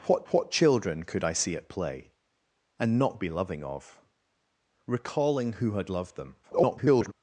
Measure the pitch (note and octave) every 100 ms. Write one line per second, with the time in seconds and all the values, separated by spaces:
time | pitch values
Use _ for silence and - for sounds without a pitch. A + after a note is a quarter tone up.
0 | - F3+ - E3+ - - D#3+ B2 G2 D#2+
1 | E2 G2 E2+ E2+ G2 D#2+ - - D#2+ C2
2 | - _ _ _ _ _ _ _ A#2 A#2+
3 | C3+ G#2 F#2 E2 F2+ D#2 C#2 C#2+ - -
4 | _ _ _ _ _ _ _ _ - A#2+
5 | - - C#3+ C#3+ A#2+ G#2+ A#2 G2+ F#2 F2+
6 | F2+ - C2+ - _ - - - C3+ B2+
7 | G#2 -